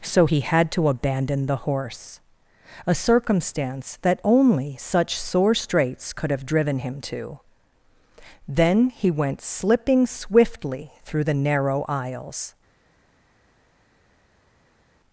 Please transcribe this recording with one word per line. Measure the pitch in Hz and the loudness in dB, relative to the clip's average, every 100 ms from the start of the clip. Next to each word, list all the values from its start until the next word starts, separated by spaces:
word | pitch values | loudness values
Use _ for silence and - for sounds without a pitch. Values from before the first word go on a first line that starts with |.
So | - - | 2 2
he | 165 151 | 4 2
had | - 165 165 | 2 2 2
to | - 156 | 2 0
abandon | 127 139 135 135 139 135 | 0 -2 -2 -2 -2 -2
the | 139 - | -2 -2
horse | 135 127 - - - _ _ _ _ - - - | -4 -6 -12 -18 -20 _ _ _ _ -20 -8 -2
a | 170 | 0
circumstance | - 240 - 196 - - 131 135 - - | 4 2 2 0 0 -6 -6 -6 -12 -4
that | 180 185 | -2 0
only | 202 247 269 151 143 131 | 2 4 6 4 -2 -10
such | - 180 170 - | -2 0 0 -4
sore | - 185 196 | -2 2 2
straits | 226 - 175 127 - - | 0 0 0 0 -4 -14
could | - 147 | -8 -4
have | 139 | -4
driven | 135 156 147 139 | 0 0 0 -2
him | 123 139 | -4 -10
to. | - 123 113 143 _ _ _ _ _ _ _ - - - - | -10 -8 -10 -12 _ _ _ _ _ _ _ -20 -20 -20 -6
Then | 139 165 202 247 | 2 4 4 2
he | - 190 | 2 0
went | 151 143 135 | 0 -2 -4
slipping | - - 185 233 - 262 247 | -10 -6 0 0 2 2 2
swiftly | - - 214 233 - 143 131 151 _ | -4 2 4 4 0 -8 -8 -12 _
through | - 151 | -6 -2
the | 151 | 0
narrow | 143 143 143 139 139 - | 0 2 0 0 -2 -4
aisles. | 143 127 123 127 - - _ _ _ _ _ _ _ _ _ _ _ _ _ _ _ _ _ _ _ _ _ _ _ _ _ _ | -6 -6 -10 -12 -12 -14 _ _ _ _ _ _ _ _ _ _ _ _ _ _ _ _ _ _ _ _ _ _ _ _ _ _